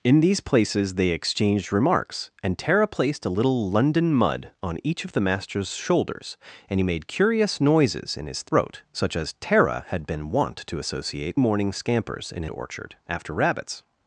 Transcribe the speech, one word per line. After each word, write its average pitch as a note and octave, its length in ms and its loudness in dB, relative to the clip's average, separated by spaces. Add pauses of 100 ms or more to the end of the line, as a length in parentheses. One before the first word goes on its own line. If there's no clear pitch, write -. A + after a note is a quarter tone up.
In C3 160 8
these F#3 200 4
places G2+ 560 2
they F#2 140 4
exchanged G2+ 600 0
remarks, - 600 0 (100)
and F#2 160 -2
Tara G#3 300 2
placed D3 360 -2
a G2+ 60 -2
little A2+ 400 0
London D3+ 460 2
mud D#2 340 2 (140)
on E2+ 200 -4
each - 220 -4
of - 60 -12
the B2 100 0
Master's F#2+ 540 -2
shoulders, - 640 -2 (340)
and G2 80 2
he F#2+ 40 2
made E2+ 220 0
curious G#3+ 560 0
noises D3 560 2
in D2+ 80 -8
his C#2+ 160 -8
throat, - 400 0 (100)
such - 240 -2
as D#2+ 180 -4
Tara F#2 560 0
had D#2+ 180 -4
been D2+ 240 -6
wont A#2 340 -2
to E2 140 -8
associate D2 580 -6
morning G#2 360 2
scampers - 580 -4
in F#2 180 -6
orchard, - 460 -12 (100)
after E2+ 280 -8
rabbits. - 500 -4 (220)